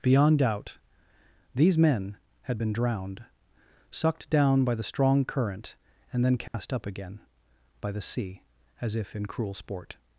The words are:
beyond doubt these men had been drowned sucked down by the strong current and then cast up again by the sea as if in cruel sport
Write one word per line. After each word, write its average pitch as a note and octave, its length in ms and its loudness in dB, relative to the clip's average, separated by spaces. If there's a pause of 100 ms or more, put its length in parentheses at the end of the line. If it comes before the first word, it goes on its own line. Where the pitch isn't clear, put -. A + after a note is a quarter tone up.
beyond C#3+ 380 4
doubt A2+ 380 -2 (760)
these E3 240 4
men A2+ 400 2 (260)
had A#2+ 140 -4
been G#2+ 160 -2
drowned G#2 520 -4 (640)
sucked - 400 -4
down C#3 340 4
by A#2+ 100 2
the A2 100 -4
strong C3+ 420 2
current G#2 500 -4 (340)
and A#2+ 140 0
then B2+ 140 4
cast - 340 -8
up B2 140 -4
again G2 340 -10 (640)
by G#2 100 -4
the G2+ 100 -4
sea F#2+ 400 -6 (380)
as A2+ 160 -2
if G#2+ 180 -4
in G2+ 120 -4
cruel G2+ 280 -4
sport - 420 -10 (220)